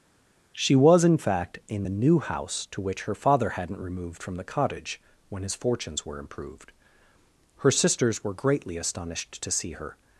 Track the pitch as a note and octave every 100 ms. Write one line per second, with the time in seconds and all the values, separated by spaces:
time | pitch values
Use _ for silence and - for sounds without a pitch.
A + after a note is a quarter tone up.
0 | _ _ _ _ _ - - C3+ D3 F3
1 | E3+ D#3+ - F#2 F2 - - G#2 F#2+ G2
2 | C3 E3+ - D2+ C#2+ - - - F#2+ F#2+
3 | - - C3+ C#3+ G#2 - F2 F#2+ F#2 F#2
4 | F2 E2+ - F2+ F#2 - C3 D#2 D#2+ -
5 | _ _ _ G2 G2 - B2+ A#2+ - D2+
6 | - C#2+ C#2+ - C#2+ D2+ - _ _ _
7 | _ _ _ _ _ _ C#3 - F3+ -
8 | A#2+ G#2+ G#2+ F#2+ C3+ C#3+ - E2+ E2 -
9 | E2+ D#2+ - - - - F2+ D2 D2 -
10 | _